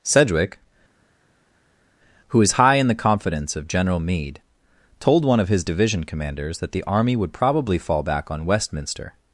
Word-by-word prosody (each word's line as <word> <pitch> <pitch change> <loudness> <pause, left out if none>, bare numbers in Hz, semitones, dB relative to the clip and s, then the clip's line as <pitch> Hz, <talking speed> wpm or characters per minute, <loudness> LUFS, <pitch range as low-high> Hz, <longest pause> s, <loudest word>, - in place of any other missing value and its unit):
Sedgwick, - - +3 1.7
who - - +3
was 100 -4 +6
high 130 +1 +6
in 135 -2 +3
the 115 - +2
confidence 95 -10 -1
of 75 -1 -9
General 90 +1 0
Meade, 80 -4 -5 0.6
told 150 +3 +3
one 125 -4 +4
of 100 -2 0
his 100 -5 +1
division 100 +2 0
commanders 75 0 -8
that - - -7
the - - -5
army 110 +6 +1
would 95 -8 -3
probably 125 - 0
fall 75 -1 -2
back 75 +1 -4
on 80 +1 -7
Westminster. 95 -7 -3
95 Hz, 160 wpm, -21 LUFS, 80-110 Hz, 1.7 s, was